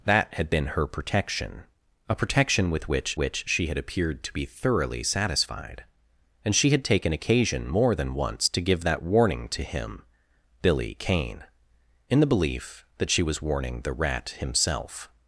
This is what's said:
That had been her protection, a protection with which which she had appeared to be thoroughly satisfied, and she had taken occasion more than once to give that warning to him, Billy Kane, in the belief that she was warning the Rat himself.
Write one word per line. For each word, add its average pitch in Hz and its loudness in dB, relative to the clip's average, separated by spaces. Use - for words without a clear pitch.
That - 2
had 80 -2
been 76 2
her 76 -2
protection, - -4
a 113 0
protection 117 2
with 78 -4
which 69 -2
which 69 -2
she 82 -2
had 80 -2
appeared 80 -2
to - -10
be 71 -2
thoroughly 67 -2
satisfied, - -4
and 104 2
she - 4
had 139 4
taken 87 2
occasion 76 2
more 104 2
than 67 -2
once 65 -2
to 95 0
give 87 2
that 82 0
warning 110 2
to - -6
him, 110 -6
Billy 64 2
Kane, 69 -2
in 135 6
the 156 6
belief 82 0
that 82 -2
she 92 2
was 78 -2
warning 65 -2
the 69 -4
Rat 67 -4
himself. - -4